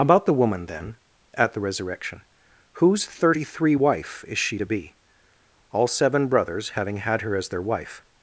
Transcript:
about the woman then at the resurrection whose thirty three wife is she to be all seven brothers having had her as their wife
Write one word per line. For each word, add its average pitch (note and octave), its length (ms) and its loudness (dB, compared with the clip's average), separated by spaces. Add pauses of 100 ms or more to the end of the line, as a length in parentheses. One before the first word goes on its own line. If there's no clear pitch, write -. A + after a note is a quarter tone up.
about E3+ 240 6
the E3+ 80 4
woman G#2+ 320 2
then E2+ 300 -12 (400)
at A#2 180 0
the A2+ 60 -6
resurrection F#2+ 600 -6 (500)
whose G3 340 4
thirty D#3 380 0
three D#3 320 2
wife C3+ 560 0
is - 100 -6
she - 200 -4
to F#2+ 80 -4
be F#2+ 320 -6 (760)
all A#2 140 2
seven C#3 400 2
brothers G#2 440 0
having G2+ 260 -4
had G#2+ 260 -2
her G#2 140 -4
as F#2+ 140 -4
their F2+ 120 -4
wife F#2+ 420 -6 (180)